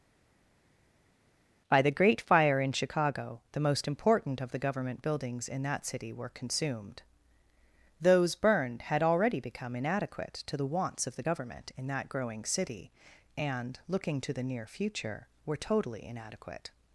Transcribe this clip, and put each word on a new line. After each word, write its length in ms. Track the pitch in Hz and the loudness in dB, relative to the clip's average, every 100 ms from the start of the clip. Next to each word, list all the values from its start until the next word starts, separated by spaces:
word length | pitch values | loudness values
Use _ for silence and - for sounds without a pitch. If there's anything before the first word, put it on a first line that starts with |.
| _ _ _ _ _ _ _ _ _ _ _ _ _ _ _ _ _ | _ _ _ _ _ _ _ _ _ _ _ _ _ _ _ _ _
By 120 | 139 | 6
the 100 | 139 | 6
great 300 | 143 196 226 | 6 4 4
fire 400 | - 170 151 135 | 6 6 8 4
in 120 | 135 | 2
Chicago 680 | 131 139 - 151 127 120 117 _ | 0 -2 0 0 0 -8 -12 _
the 80 | 147 | 0
most 260 | 151 139 - | 2 2 -2
important 540 | 147 214 220 147 127 | 0 4 4 2 -4
of 100 | 127 | -4
the 80 | 131 | -2
Government 420 | 139 135 127 120 | -2 -2 -6 -4
buildings 460 | 156 151 127 120 - | -2 -2 -4 -6 -6
in 160 | 135 | -4
that 220 | 139 143 | -4 -4
city 280 | - 127 117 | -6 -8 -8
were 160 | 117 120 | -10 -10
consumed. 760 | - 123 - 156 117 101 - _ _ _ _ _ _ _ _ _ _ | -8 -6 -2 -2 -4 -8 -16 _ _ _ _ _ _ _ _ _ _
Those 340 | 170 185 175 | 6 8 6
burned 480 | - 214 196 127 117 | 4 4 4 0 -6
had 180 | - 151 | -2 2
already 380 | 160 170 233 151 | 4 4 2 0
become 380 | 120 - 123 123 | -6 -10 -8 -4
inadequate 680 | 139 196 175 - - - - | -2 -2 -4 -6 -10 -10 -8
to 100 | 143 | -4
the 100 | 139 | -2
wants 400 | 170 165 - 127 | -2 -2 -4 -6
of 80 | |
the 80 | - | -2
Government 500 | 127 170 123 - - - | -2 -2 -4 -12 -14 -8
in 100 | 131 | -4
that 200 | 135 - | -4 -4
growing 380 | 135 120 110 107 | -4 -4 -6 -4
city, 460 | - 185 104 - _ - - _ - | -2 -2 -6 -14 _ -20 -20 _ -6
and, 420 | 147 123 120 131 - | -4 -4 -6 -10 -4
looking 340 | 185 - 143 | -4 -2 -2
to 100 | - | -2
the 100 | 135 | -4
near 240 | 127 127 107 | -4 -6 -8
future, 640 | - 214 - 110 101 - _ | -4 -4 -4 -8 -10 -14 _
were 120 | - 151 | -8 -8
totally 480 | - 220 131 110 | 0 0 0 -8
inadequate. 680 | 73 120 110 107 - 62 - _ _ | -10 -12 -12 -14 -12 -12 -14 _ _